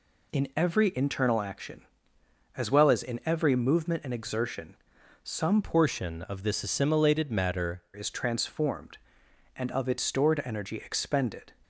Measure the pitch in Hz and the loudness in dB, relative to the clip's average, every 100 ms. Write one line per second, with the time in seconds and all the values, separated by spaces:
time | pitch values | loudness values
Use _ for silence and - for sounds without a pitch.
0 | _ _ _ 143 139 - 175 214 214 - | _ _ _ -4 -2 0 0 2 2 2
1 | 139 - 123 113 101 - - - _ _ | -2 2 2 2 -2 -8 -12 -14 _ _
2 | _ _ _ _ _ - 110 139 151 117 | _ _ _ _ _ -6 2 6 6 4
3 | - 117 - 160 156 127 120 165 160 165 | 0 -4 -2 2 2 2 2 2 0 -4
4 | 135 120 - 110 117 - 82 - _ _ | -4 -6 -4 -2 -2 -6 -14 -20 _ _
5 | - _ - - 160 208 - 165 156 - | -20 _ -12 -4 2 2 4 4 4 2
6 | 87 82 - 98 104 - 101 - 143 156 | -6 -6 -6 -4 -2 -2 -4 0 2 4
7 | 151 151 147 104 92 90 87 87 _ 101 | 4 2 0 0 0 0 -4 -4 _ -10
8 | 104 - 123 117 - - 147 82 - - | -8 -4 -2 -2 -4 -2 -2 -2 -10 -20
9 | _ _ _ _ _ - 127 135 127 127 | _ _ _ _ _ -8 -4 -2 -2 -2
10 | - 135 151 151 127 107 101 110 - - | -2 2 2 2 -2 -6 -6 -10 -6 -8
11 | - 143 123 92 - _ | -2 0 0 -4 -16 _